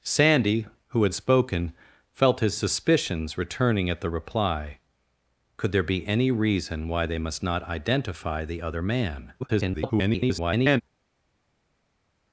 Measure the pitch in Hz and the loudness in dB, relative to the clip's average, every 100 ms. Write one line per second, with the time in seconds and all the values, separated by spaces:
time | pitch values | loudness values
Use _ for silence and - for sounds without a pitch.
0 | - - 151 151 104 110 107 _ _ 120 | -2 4 6 6 4 0 -4 _ _ 2
1 | 101 - - 131 123 90 85 - - _ | 2 0 2 2 4 -2 -4 -8 -20 _
2 | _ - 135 127 110 - 98 - - 160 | _ 2 2 4 0 0 -2 -2 2 2
3 | - 85 80 - 87 - 123 104 90 87 | 2 -4 -4 -6 -6 0 2 2 0 -2
4 | 87 82 - 117 98 78 73 71 _ _ | -4 -6 -4 -2 -2 -2 -6 -14 _ _
5 | _ _ _ _ _ - 107 95 85 92 | _ _ _ _ _ -6 0 0 0 -2
6 | 101 107 131 113 107 98 - 78 80 85 | 0 0 2 2 2 0 -2 -6 -2 -2
7 | 82 82 80 - 92 87 - 85 92 135 | -2 -2 -4 -4 -4 -4 -4 -6 -2 -2
8 | 127 87 82 78 80 85 82 82 92 127 | -4 -8 -6 -6 -6 -6 -6 -4 -4 -2
9 | 98 69 60 - - 110 92 92 - 110 | -4 -6 -14 -14 -2 0 0 -4 -2 0
10 | 95 117 127 85 82 107 135 131 _ _ | 2 2 0 0 0 2 4 2 _ _
11 | _ _ _ _ _ _ _ _ _ _ | _ _ _ _ _ _ _ _ _ _
12 | _ _ _ | _ _ _